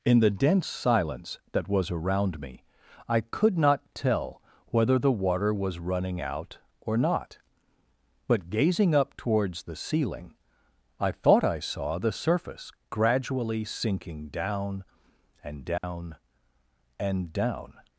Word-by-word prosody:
In 120 -1 +7
the 110 -2 +6
dense 145 - +3
silence 90 - 0
that - - -1
was 95 -4 +1
around 95 0 -1
me, 65 -3 -12 0.4
I 115 -1 +3
could 190 - +2
not 145 -4 +4
tell - - -1 0.3
whether 115 +3 +4
the 135 +1 +3
water 100 -1 +1
was 95 -4 -3
running 90 +1 -3
out - - -6 0.2
or 110 +1 -2
not; 125 - 0 0.9
but 95 -8 +1
gazing 165 - +3
up 140 -1 +3
towards 100 -7 -1
the 85 - -9
ceiling 105 - -3 0.7
I - - +1
thought - - +6
I - - +1
saw 80 - -3
the 110 +4 +1
surface 170 - -2 0.2
gradually 115 0 +1
sinking 90 -8 -4
down 100 +3 -4 0.6
and 75 -2 -10
down 85 -2 -5 0.8
and 95 -4 -3
down. - - -3
100 Hz, 130 wpm, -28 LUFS, 90-120 Hz, 0.9 s, In